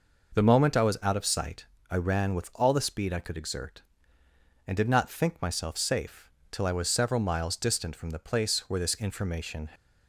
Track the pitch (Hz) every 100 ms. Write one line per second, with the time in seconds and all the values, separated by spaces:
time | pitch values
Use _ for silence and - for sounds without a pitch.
0 | _ _ _ - 107 127 147 131 110 95
1 | 98 98 - - - - - _ _ 92
2 | 87 98 98 90 - - 127 143 - -
3 | 98 87 - 82 78 67 64 - _ _
4 | _ _ _ _ _ _ - 98 110 127
5 | - - 170 - 90 - 82 - - 117
6 | 71 - - _ _ - 95 90 87 -
7 | 120 123 98 82 82 - 117 - 85 78
8 | 85 80 - 117 110 - - 95 85 -
9 | 104 - 92 82 - 80 78 - _ _